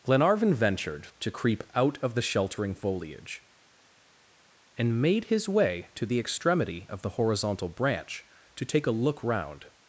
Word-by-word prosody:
Glenarvan 185 - +5
ventured 95 - -1
to - - -3
creep 115 -3 -1
out 135 +4 +2
of 125 -2 -1
the 120 - +2
sheltering 100 -2 -1
foliage, 95 -6 -7 1.3
and 115 0 +1
made 190 +9 +3
his 220 -1 +1
way 90 - +2
to 120 - -3
the 120 0 +1
extremity 120 - 0
of 100 -2 -10
the 100 - -5
horizontal 105 -5 0
branch 85 - -3 0.3
to - - -5
take 150 0 +1
a - - +2
look 140 +6 0
round. 80 -12 -4
115 Hz, 150 wpm, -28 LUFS, 95-150 Hz, 1.3 s, Glenarvan